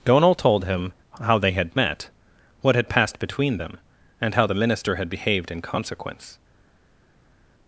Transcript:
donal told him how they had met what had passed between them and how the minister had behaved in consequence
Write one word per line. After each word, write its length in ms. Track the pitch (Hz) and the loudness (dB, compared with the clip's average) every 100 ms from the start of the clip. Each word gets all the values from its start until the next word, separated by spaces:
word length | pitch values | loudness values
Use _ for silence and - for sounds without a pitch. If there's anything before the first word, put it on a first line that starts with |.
donal 300 | - 135 175 | 4 4 4
told 320 | 180 131 104 | 4 2 2
him 280 | 90 90 92 - _ - | 0 -4 -4 -10 _ -6
how 180 | 113 113 | 0 2
they 140 | 95 | 2
had 240 | 92 82 | 0 -2
met 340 | 131 101 73 - _ _ _ _ _ | 0 -2 -4 -14 _ _ _ _ _
what 140 | 135 | 2
had 140 | 123 117 | 2 2
passed 300 | 127 107 - | 0 0 -2
between 400 | 95 - 143 101 | -8 -4 -2 -2
them 220 | 80 - _ _ _ _ | -8 -12 _ _ _ _
and 120 | 113 | -2
how 140 | 117 107 | 0 2
the 80 | |
minister 400 | 95 117 110 - | 2 0 0 -2
had 160 | 90 90 | -4 -4
behaved 400 | 92 - 98 85 | -4 -2 -2 -4
in 100 | 85 | -10
consequence 760 | - 78 - - - - - - _ _ _ _ _ _ _ _ _ _ _ _ | -6 -6 -6 -10 -12 -14 -20 -20 _ _ _ _ _ _ _ _ _ _ _ _